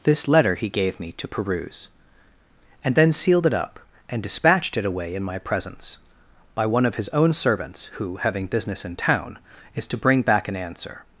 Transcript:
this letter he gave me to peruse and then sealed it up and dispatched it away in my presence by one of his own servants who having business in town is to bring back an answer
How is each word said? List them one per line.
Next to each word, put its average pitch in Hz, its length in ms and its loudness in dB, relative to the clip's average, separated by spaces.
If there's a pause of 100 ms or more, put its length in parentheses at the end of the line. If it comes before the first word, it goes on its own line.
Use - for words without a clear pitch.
this 151 240 2
letter 139 280 6
he 107 140 -4
gave 95 300 -2
me 85 140 -8
to - 140 -10
peruse 90 600 -4 (920)
and 127 120 0
then 160 160 6
sealed 175 340 2
it 139 80 4
up - 260 -4 (300)
and 113 140 -4
dispatched 160 540 2
it 101 80 -2
away 87 300 -4
in 98 80 -4
my 92 140 -6
presence - 600 -6 (580)
by 110 100 0
one 117 200 2
of 120 100 0
his 101 140 -4
own 156 240 4
servants 95 600 0
who 95 240 -6
having 98 300 -2
business 104 360 -2
in 87 120 -8
town - 420 -2 (380)
is - 120 -4
to 123 100 -4
bring 131 240 4
back 107 260 2
an 98 80 -4
answer 90 500 -8 (140)